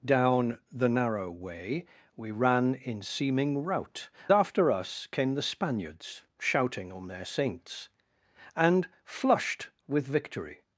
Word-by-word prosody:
Down 125 -3 +4
the 125 -1 +2
narrow 115 -6 0
way 90 - -7 0.3
we 110 -1 -9
ran 125 +3 +4
in 125 -6 -8
seeming 140 +4 0
rout, 190 +3 -4 0.2
after 200 -1 +5
us - - -4
came 135 0 0
the 145 - -2
Spaniards 90 - -4 0.2
shouting 100 -8 0
on 95 0 -12
their 90 0 -10
saints - - -4 0.7
and 170 +2 +5 0.2
flushed - - +1 0.2
with 145 0 0
victory. 150 +2 -4
125 Hz, 120 wpm, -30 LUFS, 105-140 Hz, 0.7 s, after